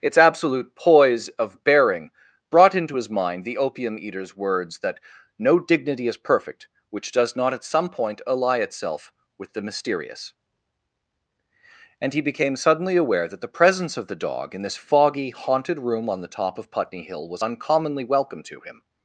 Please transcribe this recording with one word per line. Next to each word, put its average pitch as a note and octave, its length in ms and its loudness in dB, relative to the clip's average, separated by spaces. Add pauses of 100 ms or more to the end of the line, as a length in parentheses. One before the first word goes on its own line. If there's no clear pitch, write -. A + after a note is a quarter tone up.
Its - 160 2
absolute C3 580 2
poise C3+ 540 6
of - 340 -6
bearing A2 460 4 (400)
brought F#3 260 8
into D#3 220 -2
his A2+ 140 -4
mind F#2 360 -2
the A#2 120 -8
opium B2 420 -4
eater's F#2+ 380 -12
words F#2 420 -4
that F#2 220 -6 (360)
"no C#3+ 220 4
dignity C#3+ 480 -2
is A2 100 -2
perfect - 520 -2 (200)
which - 220 -10
does A#2+ 240 0
not B2+ 180 0
at B2 120 -10
some E3+ 240 -2
point A2 360 -6
ally B2+ 340 0
itself F#2+ 520 -6 (260)
with - 180 -14
the A2 60 -6
mysterious"; G2 760 -8 (1700)
and C3+ 120 -4
he D3+ 80 0
became C#3+ 340 -2
suddenly E3 400 0
aware A2 320 2
that G2 140 -12
the A#2 100 -10
presence F#3 460 2
of G#2+ 100 -8
the G2+ 80 -8
dog C2+ 400 -6
in G2 80 -8
this G2 140 -8
foggy, C#3+ 540 2
haunted C3 480 -2
room A#2 300 -2
on F#2 120 -4
the F2 100 -12
top F#2+ 260 -6
of G#2+ 140 -14
Putney F#2 320 -6
Hill D#2+ 240 -12
was F2 160 -6
uncommonly C#3+ 640 -2
welcome C3 380 -2
to - 180 -18
him. - 220 -20 (220)